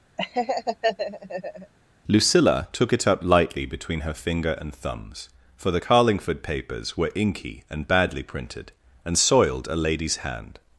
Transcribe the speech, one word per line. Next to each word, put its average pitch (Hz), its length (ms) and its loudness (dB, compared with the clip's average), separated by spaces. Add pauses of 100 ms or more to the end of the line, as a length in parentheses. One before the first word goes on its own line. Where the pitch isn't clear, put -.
(2000)
Lucilla 107 640 4
took 123 200 0
it - 140 0
up 98 160 4
lightly 85 440 4
between 76 340 -8
her 78 140 -6
finger 82 380 -2
and 76 220 -8
thumbs; 55 540 -10 (280)
for 98 140 -2
the 87 100 0
Carlingford 107 640 2
papers 64 540 -8
were 82 180 0
inky 92 560 -2
and 76 160 -6
badly 87 360 2
printed, - 480 -12 (340)
and 85 120 -2
soiled 76 500 4
a 78 80 -4
lady's 80 420 0
hand. 57 420 -10 (200)